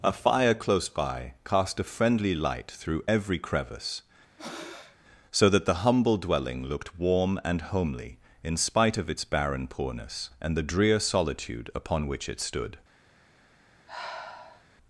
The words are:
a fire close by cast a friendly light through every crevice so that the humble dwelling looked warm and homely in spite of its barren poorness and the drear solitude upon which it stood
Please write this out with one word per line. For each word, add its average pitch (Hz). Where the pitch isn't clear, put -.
a 98
fire 120
close 101
by 64
cast 95
a 98
friendly 110
light 73
through -
every 101
crevice -
so 104
that 95
the 90
humble 120
dwelling 67
looked 71
warm 92
and 85
homely 67
in 82
spite 113
of 82
its -
barren 69
poorness 62
and 80
the 82
drear 104
solitude 67
upon 76
which 69
it 57
stood 58